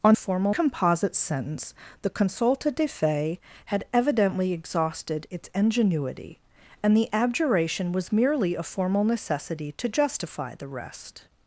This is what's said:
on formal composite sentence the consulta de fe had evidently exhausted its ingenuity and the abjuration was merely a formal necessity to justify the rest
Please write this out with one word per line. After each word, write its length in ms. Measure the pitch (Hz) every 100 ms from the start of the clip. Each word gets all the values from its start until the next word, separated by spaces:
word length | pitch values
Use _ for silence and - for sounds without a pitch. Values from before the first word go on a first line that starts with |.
on 140 | 214
formal 420 | 220 - 185 196
composite 640 | 202 311 - 175 170 202
sentence 580 | - - 139 131 151 - - - -
the 80 | 196
consulta 600 | - 190 - 240 269 302
de 160 | 254 311
fe 540 | - 156 151 156 175 - - -
had 180 | 196 -
evidently 580 | 240 247 226 196 190 185
exhausted 760 | 170 - 175 160 - - 156 -
its 180 | 175 -
ingenuity 840 | 196 214 226 208 160 135 135 - - _ _ - -
and 120 | 214
the 140 | 214 226
abjuration 800 | 214 240 240 311 190 165 - 175
was 200 | 185 175
merely 420 | 214 254 302 185
a 80 | 175
formal 420 | 165 - 185 196
necessity 680 | 214 233 - 143 - 156 147
to 160 | - 240
justify 680 | 220 285 - 165 - 127
the 140 | 117 139
rest 560 | 131 85 - - - - _